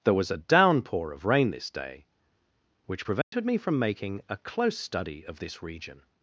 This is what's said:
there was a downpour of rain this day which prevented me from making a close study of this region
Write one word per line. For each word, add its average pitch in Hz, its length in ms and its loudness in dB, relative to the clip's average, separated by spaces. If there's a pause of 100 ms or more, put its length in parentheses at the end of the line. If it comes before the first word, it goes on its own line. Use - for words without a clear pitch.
there 104 120 6
was 95 160 0
a 92 60 -4
downpour 123 720 4
of 73 140 -12
rain 123 260 4
this 64 180 -10
day 67 360 -10 (840)
which 95 180 -6
prevented 147 420 -2
me 240 120 0
from 165 200 0
making 104 520 -2
a 101 80 -6
close - 400 -2
study 85 500 -8
of 82 120 -12
this - 220 -10
region 82 400 -12 (220)